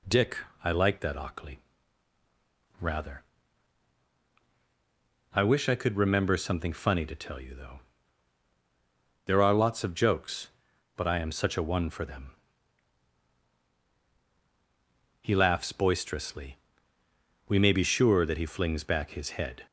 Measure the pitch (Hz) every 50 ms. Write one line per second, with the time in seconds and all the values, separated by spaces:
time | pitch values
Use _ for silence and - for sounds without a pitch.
0 | _ - 113 123 113 - - - - - _ _ - 87 82 85 92 101 98 -
1 | - 80 71 65 71 - - - - 73 67 - _ _ _ _ _ _ _ _
2 | _ _ _ _ _ _ _ _ _ _ _ _ _ _ _ - 90 82 78 78
3 | 78 - 67 - _ _ _ _ _ _ _ _ _ _ _ _ _ _ _ _
4 | _ _ _ _ _ _ _ _ _ _ _ _ _ _ _ _ _ _ _ _
5 | _ _ _ _ _ _ - 101 101 107 135 143 - - 127 - - 120 104 98
6 | 101 98 98 98 98 92 95 85 - - 95 85 - 85 82 - - 107 95 85
7 | 78 76 73 - - - 71 65 67 65 65 64 67 - 65 67 _ _ _ _
8 | _ _ _ _ _ _ _ _ _ _ _ _ _ _ _ _ _ _ _ _
9 | _ _ _ _ _ - 95 98 101 101 104 104 110 117 113 - - 95 85 -
10 | 113 113 90 - - - - - - - _ _ _ _ _ _ _ _ _ -
11 | 90 87 87 85 82 82 - - - 95 - - 82 80 90 90 85 80 - -
12 | - - 67 65 65 65 - _ _ _ _ _ _ _ _ _ _ _ _ _
13 | _ _ _ _ _ _ _ _ _ _ _ _ _ _ _ _ _ _ _ _
14 | _ _ _ _ _ _ _ _ _ _ _ _ _ _ _ _ _ _ _ _
15 | _ _ _ _ _ - 101 95 95 90 87 85 - - - - 98 92 90 -
16 | - - - 76 - - - 78 71 67 - _ _ _ _ _ _ _ _ _
17 | _ _ _ _ _ _ _ _ _ - 104 98 101 101 95 95 87 - - -
18 | 131 117 101 90 85 76 82 80 85 78 - - 90 85 80 76 - - 85 78
19 | 78 - - 76 73 - - - 85 65 65 - - _